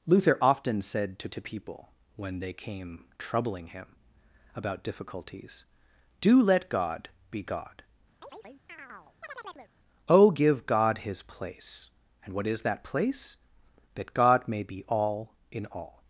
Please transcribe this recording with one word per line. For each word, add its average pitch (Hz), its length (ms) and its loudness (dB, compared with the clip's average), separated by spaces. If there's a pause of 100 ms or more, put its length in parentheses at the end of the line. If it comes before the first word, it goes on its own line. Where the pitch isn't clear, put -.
Luther 165 340 6
often 127 400 4
said 98 380 -4
to - 120 -10
to 120 100 -10
people, - 480 -12 (280)
when 95 240 -8
they 92 120 -6
came 92 540 -12 (120)
troubling 98 500 -2
him - 280 -16 (580)
about 98 280 -6
difficulties, - 840 -12 (560)
"Do 247 220 8
let 185 260 4
God 85 400 -4 (220)
be 104 120 -6
God." - 400 -10 (2250)
Oh, 196 240 8
give 147 340 2
God 110 340 2
His 98 220 -8
place. - 680 -14 (320)
And 95 100 -12
what 101 140 -2
is 110 160 -2
that 104 200 -4
place? - 540 -4 (560)
"That - 220 -10
God 123 320 6
may 107 160 -4
be 98 240 -12
all 107 480 -2 (160)
in 110 160 -8
all." - 420 -14